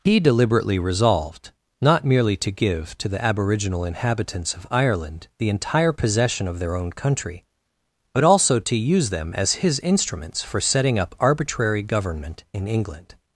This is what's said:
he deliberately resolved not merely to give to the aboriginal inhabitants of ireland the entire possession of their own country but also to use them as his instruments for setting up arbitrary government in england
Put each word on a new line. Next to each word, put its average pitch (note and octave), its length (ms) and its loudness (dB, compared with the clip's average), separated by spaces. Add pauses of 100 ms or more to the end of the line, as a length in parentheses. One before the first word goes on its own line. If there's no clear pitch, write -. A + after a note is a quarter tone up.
he G#3+ 160 6
deliberately A#2 600 4
resolved F2+ 720 0 (280)
not D3 240 4
merely B2+ 340 4
to - 140 -4
give F2 460 -2
to - 100 -6
the G2 160 -4
aboriginal G2+ 640 0
inhabitants F#2 680 -4
of F2+ 160 -14
ireland F#2 560 -2 (100)
the A2 120 -2
entire D#3 420 0
possession A2+ 560 0
of F2 100 -6
their F2 180 -4
own F2+ 160 -4
country C3 520 -4 (680)
but C3 120 2
also E3 360 6
to - 160 -2
use B2 360 0
them E2+ 240 -6
as - 260 -2
his D3+ 200 0
instruments G2 600 -2
for - 180 -6
setting C3 380 0
up F2+ 220 -2
arbitrary A#2 640 0
government F2 680 -6
in G2 160 -6
england F#2 460 -4 (220)